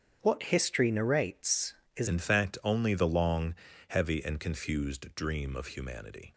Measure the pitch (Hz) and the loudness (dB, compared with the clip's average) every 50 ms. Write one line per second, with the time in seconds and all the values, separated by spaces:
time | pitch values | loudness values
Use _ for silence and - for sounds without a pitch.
0 | _ _ _ _ - 208 233 - - - 185 170 - - - - 127 117 110 107 | _ _ _ _ 2 2 2 2 0 2 2 2 2 0 2 2 2 4 4 2
1 | 110 120 139 151 117 90 - _ - - - - - - - _ _ _ _ - | 2 2 2 2 0 -2 -6 _ -4 -4 -2 -2 -4 -8 -10 _ _ _ _ -4
2 | 120 95 85 85 - - 104 104 101 92 - - - 107 107 117 117 110 101 90 | -2 0 0 -2 2 2 2 2 2 0 -4 -2 0 2 2 4 4 2 4 4
3 | 90 82 82 85 85 85 82 82 82 82 82 - - - - - - _ - 95 | 4 4 4 4 4 4 2 2 0 -2 -4 -8 -14 -20 -20 -20 -16 _ 0 0
4 | 85 80 80 78 - 78 78 73 - 85 80 - - - 78 73 71 71 69 69 | 0 2 -2 -2 -2 -4 -6 -4 -2 -4 -4 -4 -4 -2 -2 0 -2 -2 -4 -6
5 | - - - - 80 78 78 76 71 67 65 62 62 - - 69 65 64 60 55 | -10 -14 -8 -6 -4 -2 -2 -2 -4 -4 -6 -6 -8 -8 -10 -10 -8 -8 -8 -10
6 | 52 52 50 50 50 50 _ | -12 -14 -14 -16 -18 -18 _